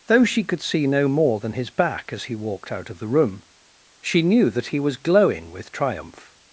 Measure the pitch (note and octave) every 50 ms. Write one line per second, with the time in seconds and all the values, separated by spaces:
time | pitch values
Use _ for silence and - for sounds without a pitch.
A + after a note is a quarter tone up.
0 | _ - A3 B3+ B3 - - A#3 F#3 - F3+ D#3+ - - - D#3+ C#3+ C3+ C#3 C#3+
1 | C#3+ C#3 C3+ D3+ D#3+ C3+ A2 G#2 A2+ A2+ G#2 B2+ B2 - _ - F3 D#3+ G#2 -
2 | - - B2 G#2 - - A#2+ G#2+ G#2+ A2 G2+ F#2 - - A#2 G2 F2+ - G2+ F2+
3 | A2 G#2+ B2+ D#3 D3+ G#2 F#2 G2+ _ _ _ _ _ _ _ _ _ _ _ _
4 | - - - F3 D#3+ F3 G#3 B3 G3+ B2 F#2+ A#2+ - - - C#3+ C#3+ D3 C3 -
5 | - E3 F3+ G#3 G#3 D#3 G2+ E2 E2 E2+ E2 F#2+ - - - - C#3+ C3 G2+ D#2+
6 | D#2 E2+ - - - - _ _ _ _